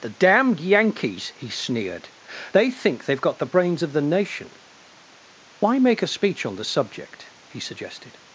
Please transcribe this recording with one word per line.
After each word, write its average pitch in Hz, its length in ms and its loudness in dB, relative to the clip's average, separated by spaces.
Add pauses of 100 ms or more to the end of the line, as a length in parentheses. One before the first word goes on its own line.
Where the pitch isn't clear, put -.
"The 117 80 -8
damned 196 500 4
Yankees!" 185 760 0
he 123 140 -12
sneered. 98 600 -6 (440)
"They 233 180 4
think 175 340 -2
they've 139 160 -2
got - 180 0
the 139 80 -2
brains 175 380 0
of 151 100 -4
the 147 100 0
nation." 175 540 -2 (1000)
"Why 226 200 2
make 247 240 4
a 185 40 2
speech - 380 -2
on 104 120 -6
the 104 80 -8
subject?" - 680 -4 (160)
he - 120 -12
suggested. - 580 -14 (160)